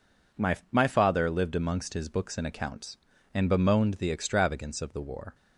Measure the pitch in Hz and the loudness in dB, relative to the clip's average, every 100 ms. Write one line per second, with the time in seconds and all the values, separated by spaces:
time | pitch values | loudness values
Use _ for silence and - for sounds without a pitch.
0 | _ _ _ - 98 87 _ 123 131 - | _ _ _ -2 0 0 _ 2 2 4
1 | 101 90 82 85 87 85 85 90 - 85 | 4 4 2 2 0 0 0 -2 -4 -6
2 | 78 92 - - 80 - 73 - - - | -4 -6 -4 -6 -6 -6 -8 -8 -16 -18
3 | _ _ _ 98 92 92 95 107 107 95 | _ _ _ -2 2 4 4 4 2 0
4 | 87 78 - 104 90 73 73 - 76 76 | -4 -4 -2 0 0 -2 -8 -8 -8 -8
5 | 69 - - _ _ | -8 -10 -12 _ _